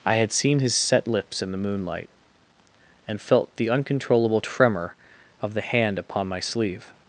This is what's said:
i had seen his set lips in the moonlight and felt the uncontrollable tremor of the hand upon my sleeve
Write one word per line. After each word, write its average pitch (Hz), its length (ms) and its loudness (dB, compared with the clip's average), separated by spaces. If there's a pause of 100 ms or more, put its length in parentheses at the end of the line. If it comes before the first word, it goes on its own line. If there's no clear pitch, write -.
i 107 120 2
had 113 180 2
seen 143 260 2
his 127 160 0
set - 320 2
lips 110 360 -4
in 95 100 -4
the 95 60 -6
moonlight 95 500 -4 (960)
and 107 140 -6
felt - 360 2
the 113 120 0
uncontrollable 120 720 2
tremor 101 540 0 (480)
of 104 100 -4
the 107 100 -4
hand 107 360 0
upon 98 280 -4
my 92 140 -6
sleeve 104 540 -6 (160)